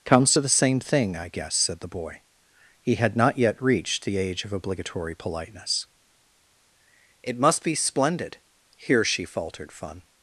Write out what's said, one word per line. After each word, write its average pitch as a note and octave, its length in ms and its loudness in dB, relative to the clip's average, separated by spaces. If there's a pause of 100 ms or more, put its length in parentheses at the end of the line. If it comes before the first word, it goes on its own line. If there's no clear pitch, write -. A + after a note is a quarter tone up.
"Comes C3+ 280 8
to D3+ 100 4
the C#3 80 -4
same C3 300 2
thing A2+ 380 0
I E2+ 100 -8
guess," D#2 280 -8
said - 260 -2
the F#2 60 -10
boy E2 340 -10 (600)
he B2 140 0
had A2+ 200 0
not A#2 220 4
yet A#2 240 2
reached C3 440 0
the G2+ 120 -2
age F#2+ 280 -4
of G2+ 80 -8
obligatory F2+ 600 -6
politeness. E2+ 760 -8 (1300)
"It A#2+ 160 -8
must D3 240 4
be D#3+ 140 -2
splendid" C#3+ 600 -2 (400)
here A#2+ 260 2
she - 220 -2
faltered E2 480 -8
"fun." E2 300 -14 (200)